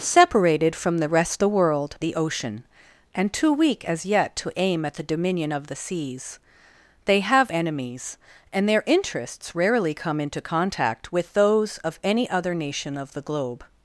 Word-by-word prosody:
Separated 170 - +6
from 175 -2 -1
the 155 -2 +1
rest 165 +5 +2
the 200 - +4
world 160 -8 +1
the 165 +1 -3
ocean, 130 -8 -3 0.5
and 190 +2 0
too 315 -1 +3
weak 295 -7 +2
as 165 +1 -3
yet 205 0 +2
to - - -4
aim 180 -4 0
at 145 - -5
the - - -8
dominion 160 0 -2
of 145 0 -5
the 135 - -9
seas, 135 -5 -7 0.7
they 200 0 +5
have 265 +4 +4
enemies, 145 -7 -4 0.3
and 195 +2 +1
their 215 0 +4
interests 345 - -1
rarely 180 -1 +2
come 155 -1 -4
into 145 -1 -5
contact 165 - -2
with 175 -1 -2
those 210 +1 +3
of 160 0 -6
any 225 +5 +1
other 180 -2 -1
nation 145 -2 -5
of 140 0 -9
the 145 - -9
globe. 135 -5 -6
170 Hz, 175 wpm, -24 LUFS, 150-200 Hz, 0.7 s, Separated